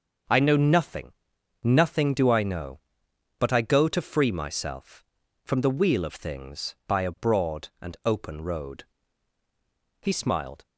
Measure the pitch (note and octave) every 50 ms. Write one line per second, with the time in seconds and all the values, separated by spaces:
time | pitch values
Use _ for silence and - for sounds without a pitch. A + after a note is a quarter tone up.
0 | _ _ _ _ _ _ A#2 C3 C#3 D3+ D3 C#3+ D3 D3 D#3 F3 D#3 - - C#2+
1 | C2 B1+ _ _ _ _ _ _ _ _ _ _ - A#2 B2+ C#3+ E3+ - - -
2 | D3 C#3+ C3+ C3+ C3+ B2 A#2 A2 G#2 G2+ F#2 E2 D2 C2+ C2 - _ _ _ _
3 | _ _ _ _ _ _ _ _ - - C3 A#2+ A#2 - C#3+ C#3 D#3 D#3+ - F3
4 | D3+ - - D#3 C#3+ B2 F#2+ E2 D2+ C#2+ - - - C#2+ C2+ C2+ _ _ - -
5 | _ _ _ _ _ _ _ _ _ - C#3 C3 B2 C#3 C3+ C#3+ G3+ F#3+ C3 F#2+
6 | E2 D2+ - - - D#2+ C#2+ C2+ C2+ C2+ C#2+ - - - - _ _ - G2+ F#2+
7 | F#2 F2+ F2 _ - A#2 A2 G2 F2 D#2+ D#2 D2+ - - _ _ - F2 E2+ _
8 | _ A#2 A2 - - - D2+ D#2 D#2+ F2 F2 D#2 C#2+ C#2 C2+ - - _ _ _
9 | _ _ _ _ _ _ _ _ _ _ _ _ _ _ _ _ _ _ _ _
10 | _ G3 F#3+ - - C3 F#2 D#2+ C#2+ C2 C#2 - _ _ _